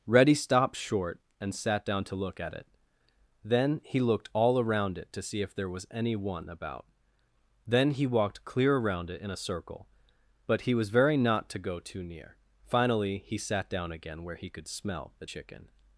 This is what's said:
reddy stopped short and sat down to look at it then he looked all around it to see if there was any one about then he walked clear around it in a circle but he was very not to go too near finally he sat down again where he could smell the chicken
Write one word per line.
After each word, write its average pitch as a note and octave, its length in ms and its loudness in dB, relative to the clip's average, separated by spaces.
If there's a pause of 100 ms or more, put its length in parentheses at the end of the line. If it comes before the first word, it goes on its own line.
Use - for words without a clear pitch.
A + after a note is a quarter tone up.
reddy B2+ 260 8
stopped C3 420 2
short F2+ 440 -4 (200)
and G2+ 140 -4
sat G#2 320 -2
down G2 200 -2
to - 100 -8
look F#2+ 240 -6
at E2 140 -6
it - 140 -14 (760)
then B2+ 400 2
he - 160 -2
looked A#2 340 2
all A#2+ 260 4
around G#2 380 0
it - 160 -12
to G2 80 -8
see G#2 200 -6
if F#2+ 140 -6
there G2 140 -4
was F#2 220 -8
any A2+ 240 -2
one G2 340 -6
about D#2 360 -10 (840)
then B2+ 240 4
he C#3 160 -2
walked A2 380 0
clear C3+ 320 2
around F#2 320 -2
it E2+ 120 -10
in G2+ 100 -8
a F#2 60 -8
circle - 500 -8 (600)
but A2+ 140 2
he B2 120 0
was A2+ 160 0
very C3+ 280 4
not A#2 320 2
to G#2 100 -8
go F2+ 200 -6
too - 240 -10
near E2+ 340 -14 (280)
finally A2 600 2
he G#2+ 120 -4
sat G2 320 -4
down F2 220 -4
again D#2+ 320 -10
where E2+ 140 -10
he F#2 120 -12
could - 180 -14
smell - 520 -8
the D#2+ 80 -14
chicken - 440 -16 (280)